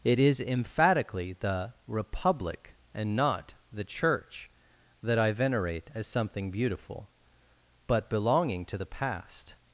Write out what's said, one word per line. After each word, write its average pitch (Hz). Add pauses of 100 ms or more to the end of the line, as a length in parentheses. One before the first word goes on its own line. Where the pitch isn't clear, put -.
It 120
is 135
emphatically 123
the 95 (140)
Republic 110 (180)
and 107
not 123 (180)
the 104
Church - (540)
that 113
I 110
venerate 104
as 110
something 104
beautiful 101 (760)
but 113
belonging 113
to 98
the 92
past. - (180)